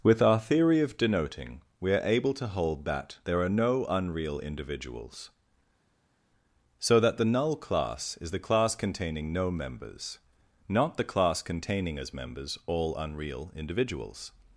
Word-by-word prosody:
With 110 +1 +7
our 110 -2 +7
theory 160 +7 +5
of 145 -2 -1
denoting, 75 - -1 0.2
we 95 +1 +1
are - - +4
able 125 +6 +3
to 135 -2 -6
hold 80 -7 -2
that - - -4
there 85 0 +1
are 90 - +1
no 115 +5 +3
unreal 80 -5 -2
individuals; 75 -4 -9 1.5
so 115 - +6
that 115 0 +4
the 115 - +2
null 130 +7 +2
class - - -2
is 85 - -8
the - - -4
class 110 0 +3
containing 80 -7 -4
no 90 0 0
members, 70 -8 -8 0.5
not - - +2
the - - +1
class - - +2
containing 85 -1 -3
as 65 -2 -8
members 65 +2 -8
all 80 -1 -1
unreal 75 -3 -7
individuals. 85 - -4
90 Hz, 150 wpm, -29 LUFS, 75-115 Hz, 1.5 s, With